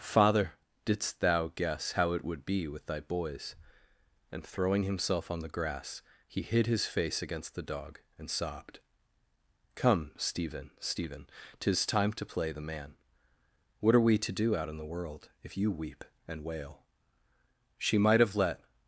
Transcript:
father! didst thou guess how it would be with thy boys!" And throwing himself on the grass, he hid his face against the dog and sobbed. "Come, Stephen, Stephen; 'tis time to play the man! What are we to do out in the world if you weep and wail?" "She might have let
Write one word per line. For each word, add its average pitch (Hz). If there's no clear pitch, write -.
father! 104
didst -
thou 85
guess 80
how 87
it 87
would 78
be 95
with 73
thy 76
boys!" 82
And 85
throwing 95
himself 92
on 85
the 80
grass, 76
he -
hid 113
his 113
face -
against 80
the 85
dog 73
and 78
sobbed. -
"Come, 92
Stephen, 76
Stephen; 71
'tis -
time 107
to 107
play 80
the 76
man! 76
What 113
are 120
we 113
to -
do 107
out 82
in 78
the 78
world 78
if -
you 104
weep 78
and 80
wail?" 76
"She -
might 107
have 101
let 90